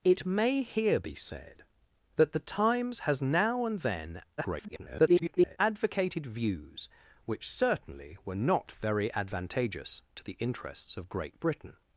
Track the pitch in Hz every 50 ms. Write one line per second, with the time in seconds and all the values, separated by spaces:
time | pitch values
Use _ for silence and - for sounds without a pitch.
0 | _ 185 185 - - 180 185 208 220 247 277 277 247 - - 220 220 214 170 107
1 | - 80 - - - - - 73 67 - - - - _ _ _ _ _ _ _
2 | _ _ _ - 156 151 - 156 - - - - 208 226 240 247 247 247 240 -
3 | - - 147 127 135 131 147 170 202 226 247 247 240 220 220 196 - 120 95 82
4 | 80 82 82 85 - _ _ - - - 82 73 - 208 - - - - - -
5 | 156 170 175 175 170 170 - 180 175 - - - 196 220 214 - - 208 - 202
6 | 185 185 - 175 147 123 107 117 117 107 95 76 71 - 76 - - - _ -
7 | - - - _ _ - 110 - - - - - 254 247 202 - - - 69 69
8 | 71 73 87 - - 98 92 98 113 151 185 135 - - - - - 107 107 104
9 | 101 113 - 104 101 98 101 90 92 87 - 131 123 113 - 76 67 - - -
10 | _ _ _ - - - 95 - 113 123 120 - - 67 - - - - - -
11 | 87 - - 95 80 73 _ _ - 165 147 - - - - _ _ _ _